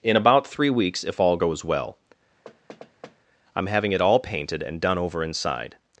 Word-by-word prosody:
"In 110 -1 +4
about 120 +6 +6
three 145 -1 0
weeks, 105 -8 0
if - - -7
all 90 -1 +4
goes 80 -3 -1
well. - - -4 1.6
I'm 90 +2 -2
having 105 -1 0
it 95 - +1
all - - +5
painted 75 0 -6
and 80 +1 -8
done 95 -1 +1
over 85 -2 -3
inside. 80 0 -5
90 Hz, 170 wpm, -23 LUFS, 85-110 Hz, 1.6 s, about